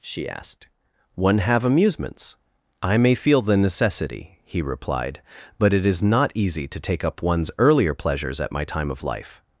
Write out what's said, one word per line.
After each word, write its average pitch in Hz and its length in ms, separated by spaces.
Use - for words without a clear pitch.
she - 260
asked. - 400
"One 95 220
have 117 260
amusements." 143 720
"I 95 160
may 123 180
feel 143 260
the 104 140
necessity," 95 880
he - 180
replied, 67 600
"but 104 140
it 95 120
is 95 160
not 113 320
easy 82 340
to - 120
take 85 240
up 82 180
one's 85 360
earlier 123 360
pleasures 71 480
at 71 100
my 73 140
time 73 260
of 65 120
life." 57 380